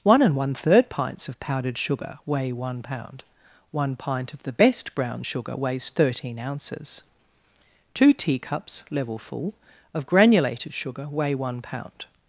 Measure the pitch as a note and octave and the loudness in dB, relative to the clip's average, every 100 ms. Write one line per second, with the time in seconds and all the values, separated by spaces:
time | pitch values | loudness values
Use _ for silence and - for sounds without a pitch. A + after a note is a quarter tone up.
0 | G3+ B3+ B3 C3+ C3+ C3+ D3+ G3+ B3+ - | 6 6 6 2 -2 -2 6 6 4 -4
1 | C3 - - - - C3+ B2+ B2 - C#3 | -6 -6 -12 -10 -4 -4 -4 -4 -4 -4
2 | - C3+ - C#3+ C3 B2 B2+ B2 A#2+ B2+ | -6 -12 -6 -4 -4 -6 -6 -8 -8 -10
3 | - C3 _ _ _ _ _ D3+ C#3 B2+ | -12 -18 _ _ _ _ _ -2 -2 -2
4 | - B2+ C3 - - - A#3 - - - | -4 -4 -4 -8 -10 4 4 4 -6 -4
5 | B2 A#2 B2+ B2+ A#2+ B2 C3+ B2+ - - | -4 -4 -6 -6 -6 -4 -4 -4 -4 2
6 | C#3+ B2 B2+ A#2 B2 C#3+ - - D3+ - | 2 2 -8 -8 -8 -6 -8 -10 -10 -14
7 | _ _ _ _ _ _ _ _ _ - | _ _ _ _ _ _ _ _ _ 6
8 | C#4+ C#4 - C3 - D#3 - - - C#3+ | 6 6 0 -2 -2 -8 -6 -10 -4 -6
9 | A#2+ A2 - A#2+ E3 - _ _ _ E3 | -4 -8 -8 -8 -8 -10 _ _ _ -8
10 | C3+ F3+ A3+ G#3+ C3 A#2+ - - C3+ B2 | 2 6 8 6 4 -4 -10 -8 -10 -10
11 | C#3+ D3 C#3+ C3+ C3 B2 - B2 - _ | -8 -4 -2 -2 -4 -6 -8 -10 -10 _
12 | - _ | -20 _